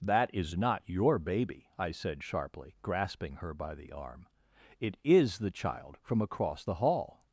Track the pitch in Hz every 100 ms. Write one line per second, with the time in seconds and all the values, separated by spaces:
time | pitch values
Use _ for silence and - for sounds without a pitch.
0 | 95 107 123 101 80 85 120 98 - 90
1 | 123 120 78 101 120 67 _ - 90 82
2 | 92 73 - 85 71 - 69 _ - 92
3 | 98 - 80 71 82 76 78 76 - 71
4 | 67 - - _ _ _ - - 110 -
5 | 139 180 131 - 101 - 85 - 69 -
6 | - 113 104 - 82 73 - 87 135 170
7 | - - _